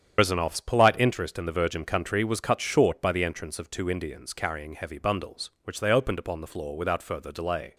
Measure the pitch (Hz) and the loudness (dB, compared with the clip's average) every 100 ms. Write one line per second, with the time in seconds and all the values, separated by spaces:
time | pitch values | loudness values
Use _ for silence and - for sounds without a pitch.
0 | _ - 95 90 82 - - 120 110 104 | _ 2 4 2 -2 -4 -2 8 8 8
1 | 127 - 85 - 85 82 85 82 78 95 | 2 2 -6 -4 -4 0 0 0 -2 -2
2 | 85 101 110 113 - 120 - - 104 - | 0 0 0 -2 0 -2 2 4 4 4
3 | 92 90 87 80 80 - 85 - 90 90 | 0 2 0 -2 -10 -10 -10 -6 -2 -2
4 | 80 62 - - 90 78 76 78 85 73 | -6 -10 -14 -6 -4 -4 -10 -12 -12 -4
5 | 107 101 - - - _ - - 104 120 | -2 -2 -6 -12 -14 _ -12 -4 2 2
6 | 131 92 - 85 78 90 73 73 87 85 | 2 -4 -4 -8 -8 -8 -8 -4 -2 -2
7 | - 76 73 76 85 85 - | -4 -8 -8 -6 -4 -4 -4